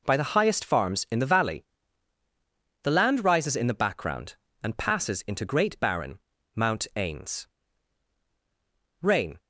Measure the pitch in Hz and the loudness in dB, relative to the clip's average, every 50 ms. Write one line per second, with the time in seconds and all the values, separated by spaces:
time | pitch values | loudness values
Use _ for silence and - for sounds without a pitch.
0 | _ - 135 139 147 - - 208 220 220 208 - - - 147 120 101 92 95 - | _ 2 2 2 2 2 2 4 4 4 2 0 0 2 2 4 4 2 -2 -4
1 | - _ 117 113 131 135 185 185 165 95 80 - _ _ _ _ _ _ _ _ | -4 _ -2 -2 2 4 4 2 2 0 -4 -8 _ _ _ _ _ _ _ _
2 | _ _ _ _ _ _ _ _ _ _ _ _ _ _ _ _ - 143 151 175 | _ _ _ _ _ _ _ _ _ _ _ _ _ _ _ _ -2 0 2 4
3 | 202 247 285 254 196 185 175 165 139 147 127 - 117 123 113 _ 110 101 95 - | 4 2 2 2 4 4 4 4 2 -2 -2 0 0 0 0 _ -2 -2 -2 -4
4 | - 82 69 60 65 - - _ _ _ _ _ - 107 110 - - 107 107 208 | -6 -4 -4 -4 -8 -12 -16 _ _ _ _ _ -8 -6 -6 -2 -2 -2 -2 0
5 | - - 98 - - - 101 - 110 92 131 151 196 214 - _ - 107 92 85 | -2 -4 -4 -4 -4 -8 -6 -6 -6 -2 0 0 0 -2 -2 _ -2 0 0 -2
6 | 73 67 - - _ _ _ _ _ _ _ 110 113 113 110 110 - - _ 104 | -4 -8 -12 -16 _ _ _ _ _ _ _ -2 0 0 0 -2 -6 -6 _ -4
7 | 98 85 76 67 - - - - - _ _ _ _ _ _ _ _ _ _ _ | -4 -4 -6 -8 -10 -10 -12 -12 -12 _ _ _ _ _ _ _ _ _ _ _
8 | _ _ _ _ _ _ _ _ _ _ _ _ _ _ _ _ _ _ _ _ | _ _ _ _ _ _ _ _ _ _ _ _ _ _ _ _ _ _ _ _
9 | 165 196 202 151 98 80 71 - _ | 0 2 2 2 0 -2 -8 -12 _